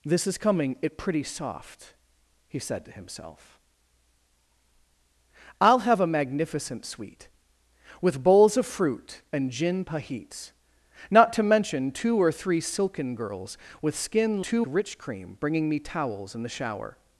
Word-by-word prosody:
This 170 +3 +1
is 190 -3 -3
coming 160 - 0
it 155 0 -4
pretty 160 -7 -2
soft, - - -10 0.5
he - - -8
said - - -7
to - - -20
himself. - - -17 2.0
I'll 225 +6 +8
have 235 -2 +3
a 185 - +3
magnificent 150 0 -3
suite, - - -13 0.7
with 175 -8 0
bowls 205 +4 +8
of 255 - +3
fruit - - -4
and 135 -3 -2
gin 175 +8 -2
pahits, 155 -5 -9 0.6
not 230 +2 +9
to 225 -1 +1
mention 200 -11 +2
two 230 - -1
or 175 -5 +4
three 170 +1 -2
silken 160 - -3
girls 100 -5 -9 0.2
with 150 -1 -2
skin 220 -2 0
two 230 +5 0
rich 210 -2 -3
cream 95 -1 -12
bringing 155 +1 -1
me 150 -1 -1
towels 115 - -7
in 115 - -8
the 120 - -7
shower... - - -8
160 Hz, 145 wpm, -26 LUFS, 140-205 Hz, 2.0 s, not